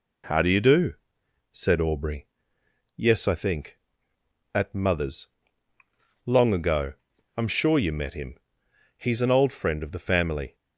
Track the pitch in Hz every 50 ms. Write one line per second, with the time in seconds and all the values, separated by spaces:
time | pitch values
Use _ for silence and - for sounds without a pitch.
0 | _ _ _ _ - - 78 80 82 90 92 101 107 127 143 175 175 98 - _
1 | _ _ _ _ _ _ _ _ _ _ _ - - 98 90 80 80 80 78 71
2 | 76 76 73 71 - _ _ _ _ _ _ _ _ _ _ _ _ _ _ -
3 | 113 117 113 - - 104 87 - - 101 87 76 - - _ _ _ _ _ _
4 | _ _ _ _ _ _ _ _ _ _ - 104 98 _ - 98 98 98 90 73
5 | 73 67 - - - _ _ _ _ _ _ _ _ _ _ _ _ _ _ _
6 | _ _ _ _ _ 123 123 127 123 117 101 87 78 87 78 73 69 69 69 _
7 | _ _ _ _ _ _ _ - 113 110 - - - 156 160 147 104 80 76 76
8 | 71 65 - 78 69 64 65 _ _ _ _ _ _ _ _ _ _ _ _ _
9 | - 127 117 110 123 123 127 131 139 131 - - - 85 78 78 78 76 87 90
10 | - - 92 87 85 82 78 73 69 65 _ _ _ _ _